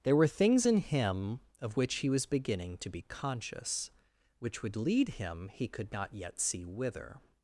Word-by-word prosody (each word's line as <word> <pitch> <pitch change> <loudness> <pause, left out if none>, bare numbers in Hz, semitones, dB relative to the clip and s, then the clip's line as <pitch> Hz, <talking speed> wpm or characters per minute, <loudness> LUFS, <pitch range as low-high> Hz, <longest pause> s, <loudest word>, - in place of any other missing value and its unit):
There 135 +2 +6
were 160 +1 +9
things 230 - +6
in 235 -3 +7
him 115 - 0 0.2
of 115 -4 -6
which 130 -1 +2
he 140 - +1
was 135 0 +3
beginning 105 -11 -2
to 100 - -7
be 85 -2 -9
conscious, 130 -1 -4 0.5
which - - -6
would 110 0 -5
lead 230 - +2
him 85 +2 -7
he - - -4
could - - -8
not - - -5
yet - - -10
see 90 - +2
whither. 115 +8 -6
125 Hz, 185 wpm, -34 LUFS, 95-145 Hz, 0.5 s, were